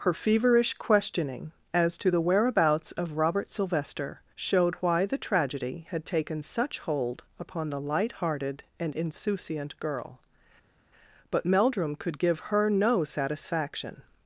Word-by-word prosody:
Her 180 -3 +2
feverish 235 +5 +4
questioning 160 - +1 0.2
as 170 -1 +3
to 185 - +2
the 175 -2 +3
whereabouts 170 -4 +3
of 170 -3 -5
Robert 165 +5 +1
Sylvester 160 -8 -3
showed 180 -2 +2
why 175 0 +2
the 235 +7 -2
tragedy 145 - -1
had 165 -3 -4
taken 160 -3 -2
such 235 - -3
hold 130 -7 -3
upon 160 -4 -5
the 140 -1 -4
light 155 +11 0
hearted 140 -6 -3 0.2
and 165 -4 -3
insouciant 160 -2 -4
girl. 130 -4 -5 1.1
But - - +1
Meldrum 190 - +3
could 160 -2 -5
give 170 -3 +1
her 210 0 +3
no 205 -2 +4
satisfaction. 150 +2 -4
170 Hz, 135 wpm, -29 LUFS, 150-195 Hz, 1.1 s, feverish